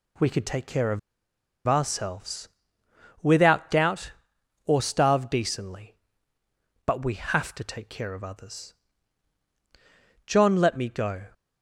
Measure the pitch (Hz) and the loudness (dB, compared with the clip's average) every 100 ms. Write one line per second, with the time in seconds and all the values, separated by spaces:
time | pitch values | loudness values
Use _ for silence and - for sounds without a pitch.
0 | _ _ 147 - - 135 - 139 117 104 | _ _ 0 0 -4 -6 -4 -2 0 -2
1 | _ _ _ _ _ _ 123 143 143 - | _ _ _ _ _ _ 0 2 0 -6
2 | 98 92 - - - _ _ _ _ _ | -6 -10 -12 -12 -14 _ _ _ _ _
3 | - _ 147 156 170 - - 156 165 - | -20 _ 2 6 6 4 0 0 0 -2
4 | - - _ _ _ _ - 143 - - | -12 -18 _ _ _ _ 0 0 0 2
5 | 139 139 127 127 107 - 98 95 104 _ | 4 2 0 -4 -4 -8 -10 -14 -18 _
6 | _ _ _ _ _ _ _ _ - - | _ _ _ _ _ _ _ _ -4 -2
7 | 131 113 - 160 - - 117 - - - | -4 -6 -4 -4 -4 -12 -12 -12 -16 -10
8 | 107 95 95 95 - - - _ _ _ | -10 -8 -12 -14 -16 -16 -18 _ _ _
9 | _ _ _ _ _ _ _ _ _ _ | _ _ _ _ _ _ _ _ _ _
10 | _ _ - 208 208 190 175 131 120 - | _ _ 0 4 6 6 2 2 -6 -4
11 | 104 95 101 _ _ _ | -4 -6 -14 _ _ _